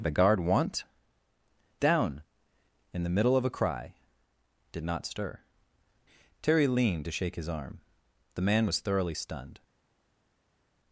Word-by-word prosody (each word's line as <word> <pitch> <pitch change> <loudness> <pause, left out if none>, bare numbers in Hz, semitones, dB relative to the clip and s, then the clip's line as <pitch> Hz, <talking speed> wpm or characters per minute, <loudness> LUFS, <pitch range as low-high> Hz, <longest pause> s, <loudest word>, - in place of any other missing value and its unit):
The 85 - 0
guard 95 +7 +5
want 90 +2 +1 1.0
down 70 +2 +3 0.7
in 90 -1 -3
the 85 - -2
middle 110 +8 +4
of 130 - +3
a 130 - +1
cry - - -3 0.8
did 85 - -7
not 85 0 -4
stir. - - -6 1.0
Terry 155 -2 +4
leaned 115 - +1
to 85 - -6
shake 90 +2 -3
his 85 0 -6
arm 75 -5 -7 0.5
the 90 - -4
man 110 +3 +4
was 95 -6 +2
thoroughly 95 -5 -1
stunned. - - -8
90 Hz, 130 wpm, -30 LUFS, 85-110 Hz, 1.0 s, guard